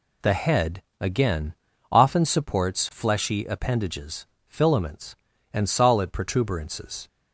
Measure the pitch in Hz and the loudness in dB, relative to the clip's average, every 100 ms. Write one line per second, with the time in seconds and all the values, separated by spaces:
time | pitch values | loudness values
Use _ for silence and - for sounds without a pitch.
0 | _ _ 104 98 - 135 80 87 _ _ | _ _ 0 0 2 2 0 -4 _ _
1 | 95 95 135 80 76 - _ _ _ - | -4 0 0 0 -4 -10 _ _ _ 6
2 | 135 175 160 165 - 98 90 - - - | 6 4 2 0 -2 -2 -2 -2 -8 -4
3 | 113 104 - 104 104 104 - 120 98 80 | -2 -2 -2 -4 -4 -4 -2 -2 -2 -6
4 | 73 - - _ _ - 160 131 80 - | -12 -14 -16 _ _ 0 2 2 -2 -8
5 | - - _ _ _ 104 101 - 123 113 | -18 -20 _ _ _ -4 -2 4 4 4
6 | 90 - 92 127 110 90 78 - - - | 0 -4 -2 -2 0 -4 -6 -12 -12 -14
7 | - _ _ | -16 _ _